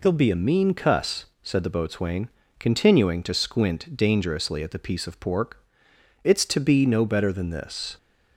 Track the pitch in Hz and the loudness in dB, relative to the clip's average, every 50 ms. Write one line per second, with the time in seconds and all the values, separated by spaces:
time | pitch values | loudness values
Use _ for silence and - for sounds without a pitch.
0 | - 196 175 147 143 110 90 85 90 120 170 190 190 190 180 - - 156 113 71 | 2 2 2 4 2 2 2 0 0 0 2 2 2 0 0 2 2 2 2 2
1 | - - - - - _ _ _ _ - - 95 85 92 87 85 82 80 - - | 0 -4 -8 -8 -10 _ _ _ _ -4 -4 -2 -2 -2 -4 -4 -4 -4 -6 -6
2 | 92 85 85 92 110 - _ _ _ _ _ _ - 117 117 - - 214 208 147 | -4 -4 -2 -4 -6 -8 _ _ _ _ _ _ -2 0 0 4 4 6 6 6
3 | 101 90 82 87 90 - 90 - - - - 120 110 95 82 78 - - 156 - | 4 4 0 -2 -4 -4 -4 -4 -4 -2 0 0 0 0 0 -4 -8 -14 -2 0
4 | 107 104 107 104 90 87 78 76 - - 78 76 78 78 - 78 - - 92 87 | 0 2 2 0 0 -2 -4 -4 -6 -6 -6 -6 -6 -8 -10 -10 -6 -6 -6 -6
5 | - 85 - _ - 95 90 98 117 - - _ _ _ _ _ _ _ _ _ | -6 -10 -12 _ -6 -4 -4 -4 -4 -6 -10 _ _ _ _ _ _ _ _ _
6 | _ _ _ _ _ 156 196 - - - - 156 139 151 143 135 135 131 113 110 | _ _ _ _ _ 2 2 2 0 -2 -2 -2 2 4 4 4 4 2 2 2
7 | 113 104 110 104 104 98 92 98 90 85 82 73 - - - - - - - _ | 2 2 2 0 0 0 0 -2 -4 -4 -6 -8 -8 -10 -12 -10 -10 -12 -12 _
8 | _ _ _ _ _ _ _ | _ _ _ _ _ _ _